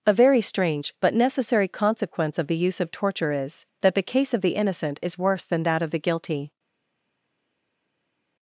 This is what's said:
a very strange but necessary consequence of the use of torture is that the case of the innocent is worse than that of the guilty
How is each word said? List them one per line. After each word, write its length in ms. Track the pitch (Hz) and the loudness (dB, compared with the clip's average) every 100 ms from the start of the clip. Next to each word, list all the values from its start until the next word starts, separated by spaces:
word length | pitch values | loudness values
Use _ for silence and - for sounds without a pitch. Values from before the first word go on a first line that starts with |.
a 100 | - | 2
very 280 | 196 254 262 | 6 6 6
strange 540 | 202 - 180 147 - _ | 2 -2 0 0 -6 _
but 140 | 180 | 0
necessary 540 | 220 254 269 233 220 190 | 2 2 0 0 0 0
consequence 720 | - 208 220 208 - 156 160 | 0 0 0 -4 -2 -2 -2
of 80 | 151 | -2
the 100 | 165 | 0
use 220 | 180 - | 0 -2
of 100 | 170 | -6
torture 420 | - 196 - 156 | -4 -4 -2 -2
is 360 | 143 135 - _ _ | -2 -4 -10 _ _
that 120 | 190 | 0
the 80 | 190 | 0
case 320 | - 262 277 | -2 -2 0
of 80 | 214 | 0
the 140 | 185 | 0
innocent 440 | 196 208 175 151 143 | 0 -2 -2 -6 -6
is 160 | 175 180 | -8 -2
worse 260 | 190 190 | -2 -2
than 160 | - 165 | -2 -2
that 200 | 165 160 | 0 0
of 80 | 165 | -2
the 80 | 160 | -2
guilty 540 | 175 165 - 147 147 _ _ _ _ _ _ _ _ _ _ _ _ _ _ _ _ _ _ _ | -2 -2 -2 -6 -6 _ _ _ _ _ _ _ _ _ _ _ _ _ _ _ _ _ _ _